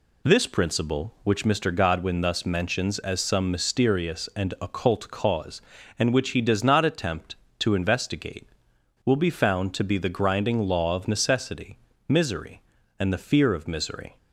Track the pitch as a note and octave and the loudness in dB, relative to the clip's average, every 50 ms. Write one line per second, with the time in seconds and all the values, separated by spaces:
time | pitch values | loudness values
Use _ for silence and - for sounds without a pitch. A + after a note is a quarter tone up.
0 | _ _ _ _ _ D3 F#3+ B3 - - - - F2+ D#2+ - - E2 D2+ D#2 D2 | _ _ _ _ _ 4 4 4 4 0 0 0 0 0 -2 -4 -4 -4 -4 -4
1 | D2+ A2 _ _ - G#2 G2+ - - A2 G#2 - - G2 F2 F2 F#2+ F2+ F2+ F2+ | -4 -8 _ _ 0 0 0 2 2 0 0 2 0 -2 2 4 4 4 4 2
2 | F2 F#2 F2 F2 F2 F2 E2+ - - F#2+ E2+ E2+ F2 F2 - - F#2 G2 G2+ - | 0 -2 -2 0 0 0 -2 -2 -4 -2 -2 -2 -2 -2 -2 -2 -2 -2 -2 -4
3 | - F#2+ F#2 - - - G#2 F#2+ F#2+ F#2 F2 E2+ - - - - B2 A2+ G2+ F2+ | -4 -4 -4 -4 -2 0 0 0 0 0 -2 -2 -2 -2 0 2 2 2 2 0
4 | E2+ E2 D#2+ - - - _ G2+ G2 F#2+ - - - F#2+ - - - B2 G#2+ - | -2 -4 -6 -8 -10 -8 _ -4 -4 -4 -4 -6 -10 -10 -8 0 2 2 2 2
5 | - - - - - G#2+ F2+ D#2 - - - - - - - - - - - - | -4 -14 -8 -2 0 0 0 0 -4 -10 -16 -16 -18 -20 -20 -20 -20 -20 -2 0
6 | A#2 A#2+ A#2+ C3 B2+ - - B2+ A2+ A#2 A2+ G2+ A2 C3 C#3 D#3 D#3+ D#3 - - | 2 4 4 2 2 2 -2 0 2 2 2 2 4 4 4 4 4 0 -2 -2
7 | - E2+ D#2+ D#2+ - - - - _ _ _ _ - A2+ G#2 F#2 F2 G2 A2+ B2+ | -6 -4 -6 -6 -10 -16 -20 -20 _ _ _ _ 0 2 2 2 2 2 2 0
8 | - - - E2 - - - - - _ _ _ _ _ _ _ _ _ _ _ | 0 -8 -8 -10 -10 -12 -12 -14 -18 _ _ _ _ _ _ _ _ _ _ _
9 | _ - C3+ C#3+ E3+ F3 D3 - B2 G#2+ F#2+ F2+ F#2+ F#2+ - - G#2+ F#2+ G#2 F#2+ | _ 2 2 4 2 0 2 2 2 2 2 2 -2 -4 -2 -4 -2 0 0 0
10 | F2+ F#2 F2 - G2 F#2+ F#2+ G2+ G#2 A#2+ A#2 A#2 G#2 F#2 F2+ E2+ E2+ E2+ F2 F#2+ | 0 -4 -2 0 2 2 2 2 0 0 0 0 0 0 0 0 2 0 0 -2
11 | F#2+ - G#2+ - - - C3 A#2+ - - F#2 D2+ - - - _ _ _ _ _ | -2 -2 -2 -2 2 0 0 0 -2 -10 -12 -12 -12 -18 -20 _ _ _ _ _
12 | _ - C3+ E3+ E3+ C3 F#2+ D2+ - - - - _ _ _ _ _ _ _ _ | _ 0 2 2 2 0 -4 -8 -8 -14 -18 -20 _ _ _ _ _ _ _ _
13 | G2 G2 F#2+ F#2 - - D3 D3 C#3+ B2 F#2+ D#2 D2+ E2+ E2 D#2 - - - - | 0 0 0 -2 0 0 2 4 4 4 2 -2 -4 -6 -6 -6 -6 -8 -10 -12
14 | - - - _ _ _ | -14 -16 -20 _ _ _